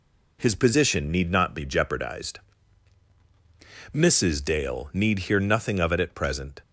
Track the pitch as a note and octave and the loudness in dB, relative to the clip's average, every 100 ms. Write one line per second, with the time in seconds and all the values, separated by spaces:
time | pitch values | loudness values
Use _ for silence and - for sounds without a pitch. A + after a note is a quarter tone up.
0 | _ _ _ _ B2 G2+ B2+ C3 C#3+ F2 | _ _ _ _ 0 4 4 4 2 0
1 | D2 F2+ E2+ F#2 F2 - C#2+ E2 - C2+ | 0 0 2 2 0 -4 -2 -2 0 -2
2 | B1 - - - _ _ _ _ _ _ | -6 -8 -12 -14 _ _ _ _ _ _
3 | _ _ _ _ _ _ - - - D3+ | _ _ _ _ _ _ -20 -20 -8 2
4 | E3+ - F#2 C#2+ C#2+ D2+ C2+ B1 C#2 F#2 | 4 4 2 0 -2 -2 -2 -6 -6 0
5 | A2 G2+ F#2 G#2 G2 A2 - G2 E2+ E2+ | 0 0 0 0 2 0 0 0 0 0
6 | F2 - D#2 C#2 C#2 - _ | -2 -4 -4 -4 -8 -14 _